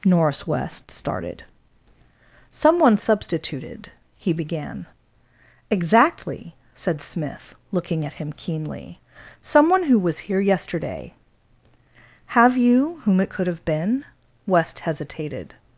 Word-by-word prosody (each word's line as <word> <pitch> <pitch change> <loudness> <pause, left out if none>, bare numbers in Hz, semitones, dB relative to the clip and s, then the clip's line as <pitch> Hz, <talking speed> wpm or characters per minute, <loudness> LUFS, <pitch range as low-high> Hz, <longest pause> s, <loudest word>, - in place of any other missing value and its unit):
Norris 165 -7 +3
West - - -4
started. - - -7 1.1
"Someone 310 -8 +5
substituted" 205 - -3 0.3
he 185 - -1
began. 160 -2 -5 0.8
"Exactly," 225 - +2 0.2
said 165 -6 -3
Smith, 150 -2 -7 0.2
looking 170 -3 -2
at 145 - -7
him 150 -1 -8
keenly; 155 0 -8 0.4
"someone 340 +5 +5
who 250 -6 +5
was 170 -4 -1
here 195 -1 -1
yesterday. 195 -2 -2 1.1
Have 245 +1 +6
you 255 +7 +3
whom 195 -3 +3
it 195 - +1
could 185 - -4
have 170 -2 -4
been?" 185 - -1 0.4
West 175 -4 +2
hesitated. 150 -2 -7
185 Hz, 105 wpm, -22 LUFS, 160-240 Hz, 1.1 s, Have